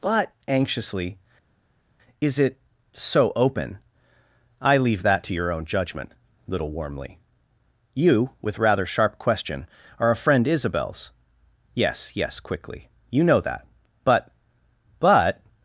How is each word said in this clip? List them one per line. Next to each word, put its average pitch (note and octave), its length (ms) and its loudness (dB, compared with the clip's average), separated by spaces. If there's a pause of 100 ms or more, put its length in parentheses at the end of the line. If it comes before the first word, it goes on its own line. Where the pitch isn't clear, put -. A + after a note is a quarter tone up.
"But," G#3 320 -2 (140)
anxiously, A2 720 -2 (1000)
"is C#3+ 180 0
it C3+ 180 2 (380)
so - 420 0
open?" A#2 440 0 (800)
"I C#3 180 4
leave A#2 240 0
that F#2+ 220 2
to G2 100 -6
your F2 180 -2
own E2 140 -6
judgment," F2 460 -6 (340)
little D#2+ 240 -6
warmly. C#2+ 480 -10 (760)
"You," C3 360 2 (100)
with G#2 200 -6
rather G2+ 280 2
sharp - 320 0
question, E2 480 -4 (320)
"are A#2 120 2
a A2 60 2
friend B2+ 300 2
Isabel's?" F#2 640 -2 (640)
"Yes, F2+ 400 -4
yes," - 260 -6
quickly. - 500 -10 (200)
"You C#3+ 140 2
know C3+ 160 6
that. - 260 -8 (380)
But" A#2+ 260 2 (680)
"But?" D3+ 420 4 (240)